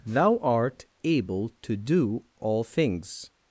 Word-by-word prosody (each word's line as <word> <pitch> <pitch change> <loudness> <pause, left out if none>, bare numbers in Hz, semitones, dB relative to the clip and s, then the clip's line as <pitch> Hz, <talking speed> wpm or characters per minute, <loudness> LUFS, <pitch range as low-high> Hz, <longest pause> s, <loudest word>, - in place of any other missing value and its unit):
Thou 210 - +4
art 125 - +1 0.2
Able 115 -10 0
to 115 - -3
do 115 - +1
all 110 +1 0
things. 110 - -2
115 Hz, 120 wpm, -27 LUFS, 110-155 Hz, 0.2 s, Thou